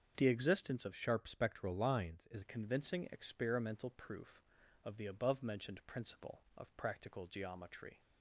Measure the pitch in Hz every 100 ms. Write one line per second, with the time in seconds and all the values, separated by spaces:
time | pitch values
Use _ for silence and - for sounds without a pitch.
0 | _ - 135 120 135 190 - 127 98 -
1 | - 113 - - 110 - 98 90 123 127
2 | 85 82 - 107 95 120 107 131 - 180
3 | - - - - 117 123 110 110 127 -
4 | - 95 85 - _ - - - 117 107
5 | 104 98 123 135 117 104 - 98 - 131
6 | 113 - - - _ - - - 113 98
7 | 104 - 90 101 95 90 - - - -
8 | _ _